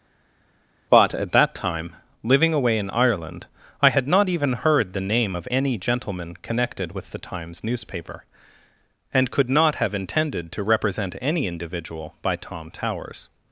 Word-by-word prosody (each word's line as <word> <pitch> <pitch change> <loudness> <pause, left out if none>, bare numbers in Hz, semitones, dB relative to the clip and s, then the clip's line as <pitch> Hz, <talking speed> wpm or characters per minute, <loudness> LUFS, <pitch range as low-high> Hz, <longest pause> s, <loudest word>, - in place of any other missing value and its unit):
But - - +8
at - - -4
that - - +6
time, 85 -1 -4 0.3
living 140 +8 +4
away 120 -7 +2
in 100 -2 -4
Ireland, 95 -8 0 0.4
I - - +8
had 135 -2 +1
not 190 +5 +4
even 150 -7 0
heard 125 - +2
the 95 0 -3
name 110 -4 +1
of 90 - -7
any 130 -1 0
gentleman 95 -5 -3
connected 115 +7 -3
with - - -9
the - - -7
Times 85 +2 -9
newspaper, 115 -8 -5 0.9
and 130 -1 +3
could 135 -3 +1
not 150 +2 +4
have 105 - -1
intended 95 - -2
to 105 - -4
represent 105 -3 0
any 145 - 0
individual 85 -2 -7
by - - 0
Tom 80 -2 -10
Towers. - - -5
110 Hz, 155 wpm, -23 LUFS, 90-130 Hz, 0.9 s, But